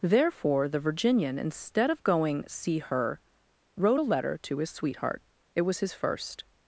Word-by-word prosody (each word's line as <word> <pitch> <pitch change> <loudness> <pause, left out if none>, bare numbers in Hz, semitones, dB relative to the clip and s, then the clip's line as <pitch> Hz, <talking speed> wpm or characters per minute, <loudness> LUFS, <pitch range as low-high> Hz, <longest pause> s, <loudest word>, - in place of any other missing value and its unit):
Therefore 180 - +4
the 150 +1 -1
Virginian, 155 - +2
instead 215 - 0
of 325 -1 -1
going 160 -6 +2
see 165 -2 -2
her, 130 -6 -2 0.6
wrote 220 +10 +5
a - - +3
letter 225 -7 0
to 140 0 -5
his 160 +1 -2
sweetheart. 150 -4 -4 0.3
It 170 - +3
was 185 +2 0
his 195 -2 -1
first. - - -4
160 Hz, 160 wpm, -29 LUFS, 145-215 Hz, 0.6 s, wrote